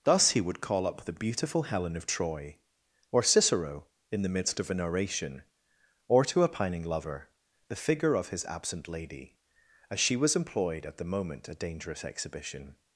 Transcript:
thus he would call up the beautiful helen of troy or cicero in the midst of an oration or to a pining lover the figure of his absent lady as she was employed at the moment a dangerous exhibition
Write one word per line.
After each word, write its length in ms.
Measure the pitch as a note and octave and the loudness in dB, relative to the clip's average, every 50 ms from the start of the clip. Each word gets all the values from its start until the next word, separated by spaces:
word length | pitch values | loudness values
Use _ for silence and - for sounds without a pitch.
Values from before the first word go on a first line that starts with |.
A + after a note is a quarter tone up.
| _ | _
thus 280 | C#3 E3+ F#3+ - - | 6 6 6 6 6
he 100 | - A#2+ | 4 4
would 200 | F2 F2 - - | 2 2 -2 -4
call 260 | - - G#2 F#2+ F#2 | -2 0 0 2 2
up 180 | F2 - - - | 0 -2 -4 -8
the 80 | - E2 | -8 -6
beautiful 500 | - A2 A2 A#2 - - D3+ - E3+ C#3+ | -2 -2 -2 0 -2 -4 0 0 -2 -2
helen 320 | - - F#2 F2+ E2+ E2 | 0 -2 -2 0 -2 -4
of 120 | E2+ - | -4 -4
troy 500 | - - - F2+ E2 D#2 D2+ C#2+ D2 D2+ _ _ _ _ _ _ _ _ _ _ _ | -4 -2 -2 -2 -2 -2 -6 -8 -12 -14 _ _ _ _ _ _ _ _ _ _ _
or 100 | - B2 | 2 4
cicero 680 | A#2 - - G#3+ G#3 - - F#2 E2 D2 D2 D2 - _ _ _ _ _ | 6 8 6 6 6 6 2 2 0 -2 -6 -10 -12 _ _ _ _ _
in 120 | - G2+ G2 | -4 -2 0
the 60 | F#2 | 2
midst 300 | F#2 F#2 F#2 - - - | 0 0 0 0 -2 -2
of 120 | F#2+ - | -2 -2
an 100 | F#2+ F#2 | -2 -2
oration 640 | F2 E2+ E2+ F#2+ G2+ F#2+ - - E2 D2 C2+ C2+ - _ _ _ _ _ _ _ _ _ _ _ _ | 0 0 0 0 0 -2 -2 -6 -6 -6 -8 -12 -16 _ _ _ _ _ _ _ _ _ _ _ _
or 180 | - A#2+ B2+ C3+ | 6 6 6 6
to 160 | - - F3+ | 6 4 4
a 80 | F3 E3 | 4 4
pining 340 | - - G2+ F2+ F2 E2+ E2 | 2 0 -2 -2 -2 -4 -2
lover 460 | E2+ D#2+ D#2+ D#2 D#2+ C#2+ C#2 - _ _ _ _ _ _ _ _ | -2 -2 -2 -2 -4 -8 -8 -12 _ _ _ _ _ _ _ _
the 80 | _ A#2+ | _ -10
figure 400 | - - - D#3 D3 E3 D#3+ C3+ | -4 0 0 0 2 2 2 2
of 140 | F#2+ F2 - | 2 0 -2
his 140 | G2 F2+ - | -6 -6 -6
absent 420 | - E2 E2 - - - E2+ D2 | -6 -8 -8 -6 -8 -8 -8 -8
lady 500 | F2 E2 E2 E2 D2 D2+ C2+ C2 - _ _ _ _ _ _ _ _ _ _ _ _ | -8 -8 -8 -8 -10 -12 -14 -14 -16 _ _ _ _ _ _ _ _ _ _ _ _
as 80 | G2+ G2 | -2 0
she 160 | - - B2+ | 2 2 2
was 200 | B2 C#3+ D3+ - | 4 2 2 2
employed 520 | F#3 E3 - - A2 F#2 F2 D#2+ D#2+ D2+ | 2 -2 0 0 0 0 0 0 -4 -6
at 100 | D2+ - | -10 -8
the 60 | - E2+ | -8 -4
moment 440 | F2 F#2 G2+ F#2+ E2 C#2+ B1+ - | -2 -2 -2 -2 -4 -6 -8 -10
a 80 | - D#2 | -12 -8
dangerous 480 | - F#2 E2+ E2 D2+ - E2+ D2+ - - | -6 -6 -6 -6 -6 -8 -8 -8 -8 -8
exhibition 760 | D2 - - - - - D2+ D2 - - C#2 C#2+ C#2 C#2 _ _ _ _ | -10 -8 -8 -10 -8 -8 -10 -10 -10 -10 -10 -14 -14 -18 _ _ _ _